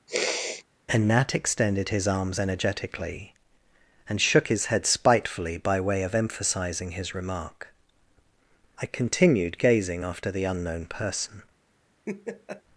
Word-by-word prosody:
And 110 Hz, -3 st, +4 dB
Nat 125 Hz, +4 st, +3 dB
extended 100 Hz, -5 st, +1 dB
his 105 Hz, -2 st, -1 dB
arms 95 Hz, 0 st, -1 dB
energetically, 95 Hz, -2 st, -4 dB, 0.7 s
and -, -, -2 dB
shook -, -, +6 dB
his -, -, 0 dB
head -, -, 0 dB
spitefully 85 Hz, -1 st, +3 dB
by 95 Hz, 0 st, 0 dB
way 95 Hz, 0 st, -1 dB
of 95 Hz, -, -6 dB
emphasizing 95 Hz, -5 st, -1 dB
his 90 Hz, +1 st, -7 dB
remark. 90 Hz, -4 st, -9 dB, 1.1 s
I -, -, -4 dB
continued 120 Hz, -, +3 dB
gazing 95 Hz, -8 st, +3 dB
after 90 Hz, +3 st, -5 dB
the 95 Hz, 0 st, -3 dB
unknown 85 Hz, -3 st, -4 dB
person. -, -, -5 dB
95 Hz, 115 wpm, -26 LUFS, 90-105 Hz, 1.1 s, shook